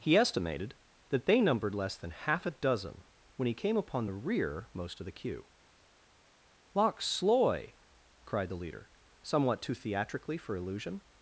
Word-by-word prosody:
He 160 +3 +7
estimated 85 - +2 0.4
that 135 -3 0
they 230 - +8
numbered 115 - +3
less 95 0 -2
than 85 - -10
half 150 - 0
a 175 - 0
dozen 130 -8 -1 0.3
when 130 - -1
he 120 - +2
came 200 - 0
upon 130 - -1
the 100 - -4
rear 100 +1 -2
most 90 -1 -8
of - - -9
the - - -9
queue. - - -8 1.2
"Loch - - +3
Sloy!" - - +4 0.5
cried - - -2
the - - -7
leader, 85 -3 -10 0.3
somewhat 135 -7 +2
too 130 - -3
theatrically 110 +7 -3
for 160 - -6
illusion. 100 - -6
115 Hz, 160 wpm, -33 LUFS, 95-155 Hz, 1.2 s, they